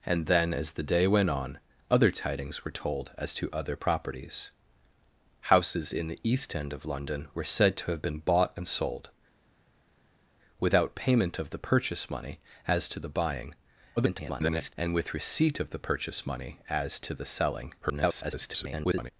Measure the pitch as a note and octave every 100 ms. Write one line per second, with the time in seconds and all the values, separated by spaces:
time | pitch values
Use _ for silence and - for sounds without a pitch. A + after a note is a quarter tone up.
0 | - F2 D#2+ F2 E2+ C#2+ D2+ - D2 F2
1 | F#2+ G2+ F#2 C#2 C2 D2 _ _ _ B2
2 | A2 - - C#2+ C#2+ - - - D2+ C#2
3 | C2 - C#2+ - - D#2 D2 D2 - D#2+
4 | - C2 - - - _ _ _ _ _
5 | _ _ _ _ - F#2+ F2+ F2 D2+ -
6 | D#2+ - A2 C3 - D#2 C#2+ C#2+ D2+ C#2+
7 | C#2 D2 D2 E2 D#2+ - G2+ - - E2
8 | E2 D#2 - F2 F2+ - F2+ - C#2+ -
9 | - _ _ _ _ _ _ _ _ _
10 | _ _ _ _ _ _ F#2 F#2 E2 -
11 | - B2+ F2+ - D#2 E2 - B2+ - E2+
12 | - C2 C#2 E2 _ - - F2 - -
13 | D2+ F2 E2 C2+ A1 - _ _ - -
14 | A#2 F#2 D2+ C2+ D#2 E2 - - E2+ E2+
15 | - - - - D#3+ C#3+ - D#2+ - D2
16 | - - C2+ B1 B1+ - - D2+ D#2 -
17 | - D2+ D2+ - D2+ A1+ C#2 - - C#2+
18 | F2 - - - - - - D#2 D#2 F2+
19 | A#1+